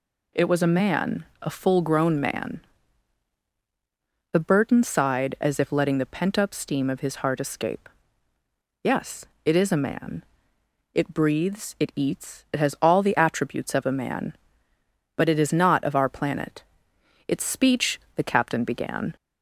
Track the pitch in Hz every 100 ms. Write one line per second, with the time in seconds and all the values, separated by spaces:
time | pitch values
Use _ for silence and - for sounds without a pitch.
0 | _ _ _ - 170 175 170 170 208 160
1 | - - - _ - - 190 185 160 156
2 | 165 151 135 - - - _ _ _ _
3 | _ _ _ _ _ _ _ _ _ _
4 | _ _ _ 170 160 196 226 240 233 -
5 | 135 127 135 - 147 139 143 143 139 135
6 | 131 - 180 208 202 - - 139 131 131
7 | 139 - 135 131 135 - 107 - - _
8 | _ _ _ _ _ _ _ _ 196 262
9 | - - - _ - 165 196 156 127 -
10 | - 170 _ _ _ _ _ _ _ -
11 | 160 - 151 151 180 208 - - 151 -
12 | 139 170 - - _ 147 147 - 160 185
13 | 202 180 160 - 139 131 - 139 135 135
14 | 120 - - - _ _ _ _ _ _
15 | _ - 160 156 151 165 180 160 143 139
16 | 135 - 143 - - - _ _ _ _
17 | _ _ - - - - 262 254 - -
18 | _ - 147 123 - 120 120 120 - 55
19 | 117 - _ _